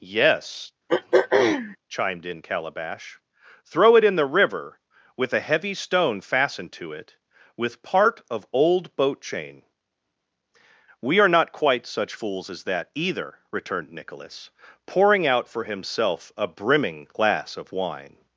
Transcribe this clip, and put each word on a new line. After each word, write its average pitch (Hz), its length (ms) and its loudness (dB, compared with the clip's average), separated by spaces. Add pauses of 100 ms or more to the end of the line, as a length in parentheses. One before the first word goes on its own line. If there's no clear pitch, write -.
"Yes," 104 680 0 (1160)
chimed 92 360 -6
in 85 160 -10
Calabash, 82 800 -10 (480)
"throw 226 300 6
it 220 80 6
in 196 100 4
the 156 100 2
river, 127 540 0 (360)
with 127 160 -2
a 110 140 -2
heavy 175 300 -2
stone 147 480 0
fastened 131 500 -2
to 82 180 -12
it, 78 260 -16 (380)
with 117 280 -6
part 214 480 2
of 110 200 -6
old 160 460 2
boat 139 240 0
chain." 71 460 -12 (1300)
"We 160 200 0
are 202 100 6
not 170 240 2
quite 131 320 0
such - 300 -6
fools 95 360 -6
as 87 180 -12
that 90 280 -4
either," 135 460 -6 (100)
returned 90 420 -6
Nicholas, 76 600 -16 (340)
pouring 196 400 4
out 127 240 2
for 113 140 -6
himself 98 760 -4
a 107 100 -2
brimming 101 600 -2
glass 104 500 -2
of - 160 -12
wine. 78 460 -6 (180)